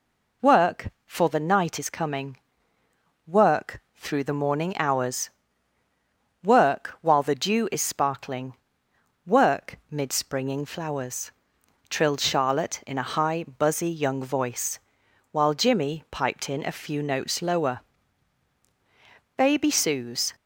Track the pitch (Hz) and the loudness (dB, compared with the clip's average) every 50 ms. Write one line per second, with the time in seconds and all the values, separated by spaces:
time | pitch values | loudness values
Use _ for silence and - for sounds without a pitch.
0 | _ _ _ _ _ _ _ _ - 269 277 185 165 - - - - - _ _ | _ _ _ _ _ _ _ _ 6 6 8 8 6 2 0 -6 -12 -14 _ _
1 | _ _ - - 175 156 156 156 156 160 196 202 175 156 - - 143 - - - | _ _ 0 0 2 2 2 0 2 2 2 2 2 0 -4 -6 -8 -8 -6 -4
2 | 165 151 143 135 135 139 131 _ _ _ _ _ _ _ _ _ _ _ _ _ | -4 -4 -4 -6 -8 -10 -14 _ _ _ _ _ _ _ _ _ _ _ _ _
3 | _ _ _ _ _ 160 165 208 208 175 151 - - - - - _ _ _ _ | _ _ _ _ _ 0 4 6 6 6 4 2 -2 -10 -16 -16 _ _ _ _
4 | - - 151 143 135 151 147 143 143 143 143 147 165 180 196 - 156 143 135 131 | -8 -4 -2 -2 -2 -2 -2 0 0 0 0 0 -2 -4 -2 -2 0 0 0 0
5 | 127 123 127 - - - _ _ _ _ _ _ _ _ _ _ _ _ _ _ | -2 -4 -4 -6 -8 -8 _ _ _ _ _ _ _ _ _ _ _ _ _ _
6 | _ _ _ _ _ _ _ _ - 185 240 247 170 139 135 - _ - - _ | _ _ _ _ _ _ _ _ 2 4 6 6 6 4 2 -2 _ -18 -18 _
7 | - 160 151 143 139 - 143 127 - 190 214 233 226 - - - - - - - | 2 4 4 4 4 0 -2 -2 0 0 0 0 0 -2 -4 -4 -4 -6 -2 -2
8 | 147 139 135 - - - 135 127 131 131 123 _ _ _ _ _ _ _ _ _ | -2 -2 -2 -6 -8 -8 -8 -8 -8 -10 -14 _ _ _ _ _ _ _ _ _
9 | _ _ _ _ _ 175 202 269 247 156 135 - _ - - - _ _ 151 147 | _ _ _ _ _ 2 4 4 6 4 2 0 _ -16 -20 -20 _ _ -6 -6
10 | 139 127 - - - _ 147 135 131 135 139 143 147 - - 180 165 156 147 139 | -4 -4 -4 -6 -6 _ -6 -4 -4 -4 -4 -6 -6 -8 -8 -8 -8 -6 -6 -6
11 | 127 127 - - - - _ _ _ _ _ _ _ _ _ _ _ _ - - | -6 -6 -8 -10 -10 -12 _ _ _ _ _ _ _ _ _ _ _ _ -2 2
12 | 160 151 143 135 - - - 147 131 131 135 147 175 - - - - - 135 135 | 2 2 2 0 -2 0 2 2 2 2 2 0 0 -4 -6 -10 -10 -6 -6 -6
13 | 127 - - 160 156 160 160 165 165 143 131 _ 151 151 156 - 175 170 165 156 | -4 -2 0 0 0 2 0 -2 -6 -10 -2 _ 2 2 2 0 -4 -4 -2 0
14 | 147 135 135 135 131 127 143 135 127 123 120 - - - - - _ _ _ _ | 0 0 0 -2 -4 -4 -2 -2 -2 -2 -4 -6 -6 -6 -8 -10 _ _ _ _
15 | _ _ _ _ _ _ - 151 147 151 151 143 - 247 254 190 143 143 156 160 | _ _ _ _ _ _ 0 2 2 2 2 2 2 2 2 2 0 -2 -4 -8
16 | - _ - - 135 123 - - - - 139 143 - - - - - - 151 147 | -12 _ -4 -2 -2 -2 -2 -4 -6 -6 -6 -4 -4 -6 -8 -8 -8 -6 -4 -4
17 | 147 143 135 135 - - - - 175 175 175 170 156 131 123 123 _ _ _ _ | -2 -2 -4 -4 -4 -6 -6 -4 -2 -2 0 0 0 -2 -2 -4 _ _ _ _
18 | _ _ _ _ _ _ _ _ _ _ _ _ _ _ _ _ _ _ _ _ | _ _ _ _ _ _ _ _ _ _ _ _ _ _ _ _ _ _ _ _
19 | _ - - _ _ _ _ - 262 277 294 294 - 302 - - - 165 147 131 | _ -20 -20 _ _ _ _ 0 2 2 2 2 0 0 0 2 0 0 -2 -2
20 | 120 120 120 - - - - _ _ | -4 -8 -6 -4 -6 -6 -6 _ _